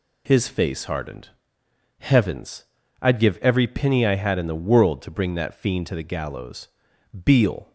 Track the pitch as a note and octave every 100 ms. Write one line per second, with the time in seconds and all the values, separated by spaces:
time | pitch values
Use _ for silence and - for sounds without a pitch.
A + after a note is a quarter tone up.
0 | _ _ - C3+ - - E2 C2+ - C#2+
1 | A1 G1+ - _ _ _ _ _ _ _
2 | - C3 F#2+ C2+ - - _ _ _ _
3 | - A#2+ G#2+ F2 B2+ B2 A#2+ - C#3 C3
4 | A2 G2 G#2 F#2 E2 D#2+ F2 A#2+ F#2+ C#2
5 | - E2 F#2 E2+ D#2+ - G#2 F2+ E2 E2+
6 | D#2 E2+ D#2 C2+ B1 - - _ _ _
7 | _ G2 A2 C3+ G#2 - -